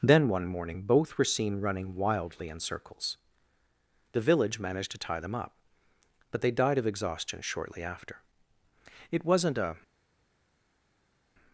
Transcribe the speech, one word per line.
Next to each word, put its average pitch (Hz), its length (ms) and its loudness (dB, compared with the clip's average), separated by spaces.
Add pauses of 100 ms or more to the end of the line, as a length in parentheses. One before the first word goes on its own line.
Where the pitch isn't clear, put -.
Then 143 240 8
one 90 200 0
morning 87 360 -6
both 131 340 4
were 135 80 4
seen 101 360 -2
running 95 340 -4
wildly 92 540 -2
in 80 100 -10
circles. - 580 -8 (960)
The 120 80 0
village 110 380 2
managed 92 320 -4
to - 60 -12
tie 85 220 -4
them 92 160 -6
up, - 180 -8 (760)
but 110 100 -4
they 123 120 2
died 135 260 2
of 113 80 0
exhaustion 95 540 -4
shortly - 420 -6
after. - 400 -10 (880)
It 165 140 -2
wasn't 165 340 2
a 85 180 -2 (1800)